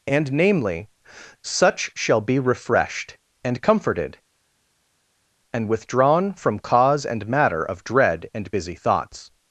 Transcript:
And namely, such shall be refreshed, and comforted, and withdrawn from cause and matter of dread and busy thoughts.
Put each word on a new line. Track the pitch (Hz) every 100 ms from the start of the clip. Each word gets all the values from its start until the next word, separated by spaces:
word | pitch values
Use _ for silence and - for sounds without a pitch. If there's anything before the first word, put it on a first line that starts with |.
| -
And | 143 143
namely, | 143 190 190 104 82 107 _ _ - - _
such | - - 185 220 -
shall | - - 117
be | 107 131
refreshed, | 127 120 - 107 76 - - - _ _
and | 127 123
comforted, | - 220 131 92 69 - _ _ _ _ _ _ _ _ _ _ _ _ _
and | 120 107
withdrawn | 110 - 123 135 165 196
from | 190 135 104
cause | - 123 131 147
and | - 113 101
matter | 135 131 82
of | 78 92
dread | - 123 110 82 -
and | 113 95
busy | 101 87
thoughts. | 80 117 92 - - - _ _